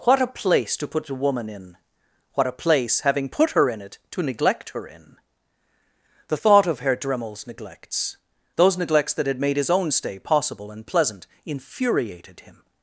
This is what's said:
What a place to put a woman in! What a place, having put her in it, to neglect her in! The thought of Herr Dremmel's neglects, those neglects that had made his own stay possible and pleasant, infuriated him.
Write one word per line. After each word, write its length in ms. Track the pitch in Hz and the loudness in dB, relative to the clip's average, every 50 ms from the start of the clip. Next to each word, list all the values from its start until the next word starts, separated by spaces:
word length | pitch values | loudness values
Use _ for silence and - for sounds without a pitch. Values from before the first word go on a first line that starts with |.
| - | 6
What 160 | 240 269 254 | 4 4 4
a 60 | 262 | 2
place 520 | 247 - - - 190 175 139 113 - - | -4 -4 -4 0 2 2 2 2 -2 -6
to 100 | - 151 | -6 -6
put 240 | 135 - 156 147 - | -4 -4 -6 -4 -4
a 40 | 135 | -6
woman 320 | 131 135 139 131 123 113 | -2 -2 0 0 -2 -6
in! 300 | 107 104 98 95 92 87 _ _ _ _ _ _ _ _ _ _ _ _ | -8 -10 -12 -14 -16 -20 _ _ _ _ _ _ _ _ _ _ _ _
What 140 | - 131 | 0 0
a 40 | 127 | 0
place, 500 | 123 - - 165 160 139 123 113 - - | -2 -4 2 2 4 4 2 0 -2 0
having 280 | - 143 131 143 139 | 0 0 0 0 -2
put 240 | 131 - - 311 - | -4 2 2 2 4
her 180 | - 175 147 127 | 4 2 2 2
in 140 | 113 104 | 0 -4
it, 160 | 101 98 - _ _ _ | -10 -14 -16 _ _ _
to 100 | - 190 | -6 -4
neglect 480 | 165 139 117 - 147 180 233 - - - | -4 -4 -2 0 0 0 0 0 -10 -10
her 160 | - 123 95 | -10 -10 -10
in! 300 | - 80 85 80 - - _ _ _ _ _ _ _ _ _ _ _ _ _ _ _ _ _ _ _ _ _ _ _ | -10 -16 -20 -20 -20 -20 _ _ _ _ _ _ _ _ _ _ _ _ _ _ _ _ _ _ _ _ _ _ _
The 80 | 156 | -6
thought 320 | 143 - 220 208 202 190 | 0 4 6 6 6 6
of 140 | 180 147 - | 4 -2 -2
Herr 180 | 127 139 131 127 | 0 -2 -2 0
Dremmel's 480 | - 135 135 123 117 110 107 - - | -2 -4 -4 -4 -4 -8 -10 -12 -12
neglects, 720 | 120 113 - 110 95 85 _ - _ - - - - - _ _ _ _ _ _ _ _ | -14 -12 -10 -12 -12 -12 _ -14 _ -8 -8 -8 -8 -10 _ _ _ _ _ _ _ _
those 200 | - 175 190 175 | 4 4 4 4
neglects 380 | 180 180 139 156 151 147 - - | 0 -2 2 2 2 2 2 -4
that 140 | - 139 | -2 -2
had 120 | 139 131 127 | -2 -2 0
made 160 | 135 143 139 | 0 0 0
his 140 | 143 139 139 | 0 0 2
own 220 | 175 190 185 156 | 0 0 2 0
stay 260 | 139 - - 117 98 | -2 -2 -4 -4 -8
possible 540 | 98 _ - 156 151 131 - 110 98 104 104 | -8 _ 0 2 2 2 -2 -8 -10 -12 -12
and 160 | 107 107 110 | -12 -12 -12
pleasant, 400 | - - 175 151 117 104 92 87 _ _ _ _ | -2 0 0 0 0 -4 -10 -18 _ _ _ _
infuriated 960 | 180 147 135 - - - - 254 247 208 147 123 104 90 85 - - 90 - | -8 -8 -8 -8 -14 -6 -2 0 0 2 0 0 -2 -8 -12 -16 -20 -20 -20
him. 240 | - - 92 _ _ _ _ _ | -20 -20 -20 _ _ _ _ _